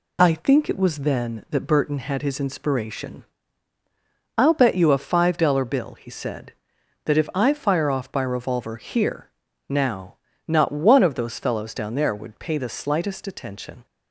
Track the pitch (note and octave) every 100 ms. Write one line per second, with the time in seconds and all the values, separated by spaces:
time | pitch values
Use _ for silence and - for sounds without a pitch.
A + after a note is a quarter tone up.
0 | _ - F3+ D#3 - C#4+ D4+ - F#3 D3
1 | C#3 C3 A#2+ A2+ - C#3+ - D3 - C#3+
2 | - C#3 D3 C3+ C#3 - D3+ C3+ A2 -
3 | - A2+ - _ _ _ _ _ _ _
4 | _ _ _ - C#4 D#4+ A#3+ F#3 D#3+ C#3
5 | - F3 F3 E3+ D#3 C3+ B2 C3 G#2 -
6 | - - A2+ F2 - _ _ _ _ _
7 | - D3+ D3+ F3+ A#3+ D4 - F3+ D3 C3
8 | - C#3 C3 B2+ B2 B2 A#2 A2+ - A#3+
9 | E3 - - _ _ _ _ C#3 C3 G2
10 | F#2 _ _ _ - D#3+ D3 D3 E3+ C4+
11 | F3+ B2+ A#2+ - C3+ A2 G#2+ - G#2+ B2+
12 | D3 G#2 G#2+ - - D3+ B2 - - D3+
13 | F#3 F#3 - - A2+ G2 - A#2+ - _
14 | _